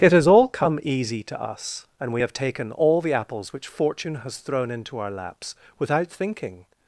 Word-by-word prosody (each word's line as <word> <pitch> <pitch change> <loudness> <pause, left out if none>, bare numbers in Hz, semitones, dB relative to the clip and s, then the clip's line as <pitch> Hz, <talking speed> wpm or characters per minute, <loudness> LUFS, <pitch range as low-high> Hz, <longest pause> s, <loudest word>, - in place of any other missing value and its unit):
It 180 -1 +9
has 170 -2 +8
all 225 +8 +10
come 165 - 0
easy 130 -7 -2
to - - -9
us, - - -7
and 130 -3 -5
we 120 +1 0
have 120 - 0
taken 125 -4 -4
all 160 +5 +4
the 160 -3 -1
apples 110 -4 -4
which 135 - -10
Fortune 155 +1 -2
has 130 -5 -9
thrown 130 -4 -3
into 120 0 -8
our 100 -1 -5
laps, 90 -3 -10 0.2
without 155 +4 +1
thinking. 190 - -7
135 Hz, 200 wpm, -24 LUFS, 115-165 Hz, 0.2 s, all